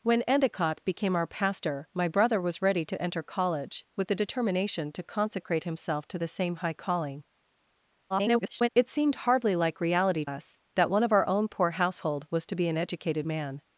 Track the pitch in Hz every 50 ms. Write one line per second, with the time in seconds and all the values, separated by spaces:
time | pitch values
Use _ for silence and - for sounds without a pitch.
0 | _ 226 233 240 - - 269 285 269 262 - - 180 160 160 - _ 196 175 -
1 | 208 190 185 175 170 - - - 202 196 196 - - 160 143 139 160 _ _ 180
2 | 180 170 - 196 214 240 226 196 175 175 170 - 190 196 190 175 160 - 202 -
3 | - 175 - 170 156 - - 190 185 185 165 147 139 - - - - _ _ -
4 | 190 - 202 180 208 - - 254 233 208 180 185 196 202 - - 151 147 - -
5 | 175 - - 214 208 214 - 190 _ - 175 160 - 175 160 - - - 156 151
6 | - _ - 175 170 160 - - 185 175 175 160 - 165 160 - - - 180 175
7 | 156 143 139 147 - _ _ _ _ _ _ _ _ _ _ _ _ _ _ _
8 | _ _ 196 196 202 220 240 233 - - - - 233 240 _ 233 240 - - 294
9 | 294 294 262 - - 240 254 262 247 214 185 170 170 165 160 - 175 170 175 175
10 | 190 196 170 160 147 143 139 139 - - - _ _ _ _ - 175 - 185 208
11 | 240 226 220 202 - - 190 202 220 214 - - 180 170 160 175 180 180 180 -
12 | - 160 147 143 151 _ 170 165 - - 185 170 175 170 160 160 170 - - -
13 | - 170 151 160 151 160 156 156 147 139 135 147 _ _ _